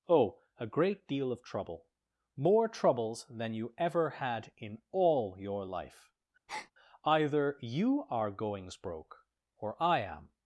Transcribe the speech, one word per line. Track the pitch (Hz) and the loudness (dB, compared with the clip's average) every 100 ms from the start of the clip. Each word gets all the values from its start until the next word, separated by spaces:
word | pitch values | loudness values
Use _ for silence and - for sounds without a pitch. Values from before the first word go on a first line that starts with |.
| - | 6
Oh, | 165 104 - _ _ | 6 6 0 _ _
a | 113 | -4
great | 143 185 202 - | 0 0 0 -6
deal | 139 131 | -4 -2
of | 117 | -4
trouble. | - 107 87 82 _ _ _ _ _ | -6 -8 -6 -12 _ _ _ _ _
More | - 151 214 226 | 0 4 4 4
troubles | - 180 123 110 117 - | 4 4 4 -2 -6 -12
than | 113 113 | -6 -4
you | 110 117 - | -2 -6 -2
ever | 170 170 156 | 0 2 0
had | - 131 113 - _ | -2 -4 -4 -8 _
in | 107 107 _ | -12 -12 _
all | 190 180 147 104 92 | 2 4 4 0 -6
your | 98 101 | -6 -4
life. | 95 90 73 - _ _ _ _ - - - _ _ - | -4 -8 -10 -16 _ _ _ _ -12 -12 -12 _ _ -6
Either | 151 156 151 147 143 143 | 2 2 4 2 0 -2
you | 117 131 233 285 - | -6 0 0 0 -2
are | 117 107 | -2 -2
goings | 101 107 101 92 - | -2 -4 -4 -8 -12
broke, | 95 82 - - _ _ _ _ | -10 -10 -12 -20 _ _ _ _
or | 107 - | -8 -2
I | 165 156 | 0 0
am. | 98 76 78 _ | -2 -10 -16 _